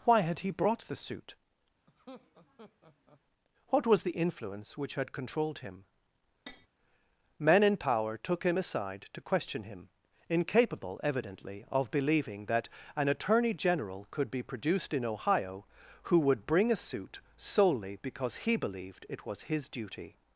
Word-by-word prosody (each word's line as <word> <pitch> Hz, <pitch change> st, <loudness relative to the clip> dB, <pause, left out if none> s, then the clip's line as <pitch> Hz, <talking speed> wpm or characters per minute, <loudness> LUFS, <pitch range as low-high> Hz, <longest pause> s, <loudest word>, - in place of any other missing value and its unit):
Why 235 Hz, -2 st, +7 dB
had 170 Hz, -1 st, -2 dB
he 195 Hz, -, -3 dB
brought 215 Hz, +4 st, 0 dB
the -, -, -6 dB
suit? -, -, -10 dB, 2.3 s
What 270 Hz, 0 st, +3 dB
was 215 Hz, -4 st, +6 dB
the 180 Hz, -2 st, -4 dB
influence 110 Hz, -, -4 dB
which 140 Hz, -2 st, -6 dB
had 135 Hz, -1 st, -4 dB
controlled 155 Hz, +3 st, -4 dB
him? 95 Hz, 0 st, -13 dB, 1.6 s
Men 160 Hz, +7 st, +7 dB
in 205 Hz, 0 st, +6 dB
power 110 Hz, -8 st, 0 dB
took 175 Hz, +9 st, -2 dB
him 180 Hz, 0 st, +3 dB
aside 100 Hz, -, -3 dB
to -, -, -11 dB
question -, -, -2 dB
him, -, -, -14 dB, 0.4 s
incapable, 175 Hz, +8 st, +2 dB
evidently, 100 Hz, -8 st, -4 dB
of 135 Hz, -3 st, 0 dB
believing 140 Hz, -8 st, +1 dB
that 115 Hz, 0 st, 0 dB, 0.3 s
an 145 Hz, -1 st, +1 dB
attorney 225 Hz, +10 st, +3 dB
general 105 Hz, -, -1 dB
could 140 Hz, -3 st, -3 dB
be 130 Hz, -1 st, -3 dB
produced 155 Hz, -, -2 dB
in 135 Hz, -4 st, 0 dB
Ohio 105 Hz, -, 0 dB, 0.4 s
who 175 Hz, -, +5 dB
would 135 Hz, -9 st, +3 dB
bring 200 Hz, +9 st, +4 dB
a -, -, +1 dB
suit -, -, -6 dB, 0.2 s
solely 115 Hz, -, +2 dB
because 130 Hz, -, -5 dB
he 230 Hz, 0 st, +4 dB
believed 95 Hz, -, -7 dB
it -, -, -9 dB
was -, -, -7 dB
his 155 Hz, -4 st, -3 dB
duty. 110 Hz, -5 st, -9 dB
145 Hz, 145 wpm, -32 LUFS, 110-180 Hz, 2.3 s, Why